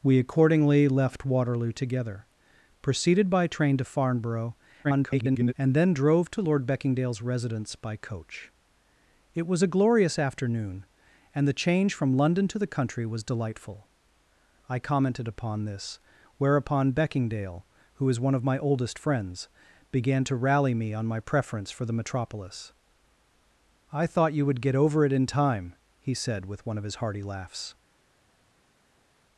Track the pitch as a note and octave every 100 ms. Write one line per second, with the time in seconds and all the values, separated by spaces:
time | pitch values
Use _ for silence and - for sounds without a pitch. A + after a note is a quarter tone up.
0 | C#3 C3 B2 D#3+ D#3+ D#3 D3 C#3+ C#3+ C3+
1 | C3 - C3+ B2+ A#2+ A#2+ A#2 - B2+ B2+
2 | A2+ G2+ - _ _ _ _ _ - C3
3 | F3 F3+ F#3+ F#3 E3+ - D3 C3+ B2 -
4 | C3 B2 A#2 A2+ A2+ - _ - C#3+ C#3
5 | C3+ C#3 B2+ B2+ B2 - C3+ C3+ F3+ D3
6 | C#3+ E3 E3+ - F3 D3 B2+ C3+ C#3 B2+
7 | B2+ G#2+ A#2+ B2 A#2 A2+ G#2+ - A2+ G#2+
8 | - F2+ - - - _ _ _ _ _
9 | _ _ _ E3 E3+ F3 F#3 F#3 G#3 A#3
10 | E3+ - C#3 - B2 A#2 G#2 F#2 - _
11 | _ _ _ C#3+ C#3+ C3+ F3 F3+ G3 -
12 | C#3 C3 D3 F3 G3 G#3+ G3 - B2 -
13 | A2+ A2+ G#2+ A#2 A2 A2 - G2+ _ _
14 | _ _ _ _ _ _ - B2+ - C#3+
15 | C3+ A#2+ A2+ - A#2 G#2+ G#2 G2 - -
16 | _ _ _ _ C#3 C#3+ - C#3+ C3+ B2+
17 | D#3 C#3 A#2+ A2 F#2+ F2 - _ _ _
18 | C3+ A#2 C3+ C3+ C3+ C3+ D3 C3+ A#2+ -
19 | D#3 C3 F#2+ F2+ - _ - _ _ C3
20 | B2 C3+ B2+ B2 C3+ C#3+ C#3 A#2 A2 G#2+
21 | A2+ A2+ - D3 - A2 G2+ - A#2 A2+
22 | A2+ C3 A2+ G#2+ F#2 - - _ _ _
23 | _ _ _ _ _ _ _ _ _ C#3+
24 | E3 - D#3+ D3 C#3+ C3 C3+ C3 D#3 D3+
25 | C#3+ C3+ B2+ C#3 C#3+ G#2+ F2+ - _ _
26 | - B2 - G#2 F#2 G2+ - G#2+ G#2 -
27 | A2+ G2+ G2 G2 F2+ - - - _ _
28 | _ _ _ _ _ _ _ _ _ _
29 | _ _ _